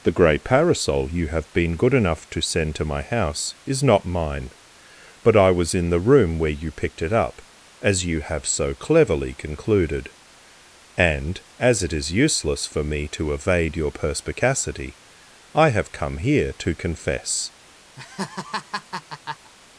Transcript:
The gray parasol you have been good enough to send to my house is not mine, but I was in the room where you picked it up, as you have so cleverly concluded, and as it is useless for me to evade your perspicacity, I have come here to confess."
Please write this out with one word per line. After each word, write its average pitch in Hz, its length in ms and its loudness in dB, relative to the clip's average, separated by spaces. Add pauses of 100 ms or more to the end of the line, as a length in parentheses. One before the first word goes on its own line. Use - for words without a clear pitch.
The 104 80 4
gray 80 280 4
parasol 123 720 0
you 85 160 -2
have 80 260 -4
been 85 220 0
good 120 180 2
enough 98 380 0
to 87 100 -6
send 78 340 -2
to 80 100 -2
my 71 180 -4
house 90 520 -4 (100)
is 135 180 -2
not 113 220 4
mine, 76 460 -4 (720)
but 110 120 6
I 95 160 8
was 87 220 0
in 87 160 0
the 87 100 2
room 98 380 4
where 78 140 0
you 76 200 -6
picked - 300 -8
it 80 100 -2
up, 92 300 -2 (400)
as 92 240 0
you 80 160 -2
have 76 240 -6
so 71 280 -2
cleverly 82 600 2
concluded, 76 760 -2 (840)
and 80 460 0 (160)
as 117 260 2
it 82 80 -4
is 78 220 -4
useless 98 520 0
for 78 180 -4
me 73 260 -4
to 76 240 -4
evade 82 420 0
your 76 160 -2
perspicacity, - 1040 -4 (560)
I 151 160 6
have 104 220 0
come 71 260 -6
here 90 420 0
to 85 140 -2
confess." - 800 -4 (2250)